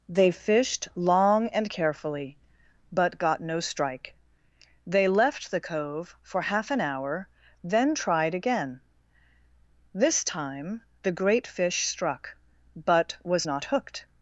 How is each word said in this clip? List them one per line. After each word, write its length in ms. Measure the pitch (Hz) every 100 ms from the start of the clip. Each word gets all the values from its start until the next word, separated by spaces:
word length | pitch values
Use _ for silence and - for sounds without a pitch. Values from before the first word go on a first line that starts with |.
| -
They 220 | 180 185
fished 560 | 175 - 214 262 - -
long 520 | - 175 180 196 214 226
and 200 | 214 214
carefully, 680 | - 156 151 156 143 135 - _ _ _ _ _
but 260 | 180 180 -
got 240 | 175 254
no 180 | 165 165
strike. 560 | 165 - 139 131 - _ _ _ _ _ _ _ -
They 220 | 196 190
left 420 | 190 262 - -
the 100 | 180
cove 560 | - 160 147 151 175 -
for 200 | - 190
half 280 | 165 208 220
an 100 | 277
hour, 480 | 151 135 139 165 190 _ _ _
then 300 | 175 214 269
tried 400 | 311 - 160 160
again. 460 | 180 247 233 135 127 _ _ _ _ _ _ _ _ _ _ _
This 300 | 185 285 320
time 580 | - 165 143 139 160 226 _ _
the 100 | 190
great 340 | 175 190 233 -
fish 400 | - 180 - -
struck, 500 | - 170 135 - - _ _ _ 165
but 420 | 156 170 - -
was 220 | 175 175 160
not 200 | 143 -
hooked. 400 | 277 - - - _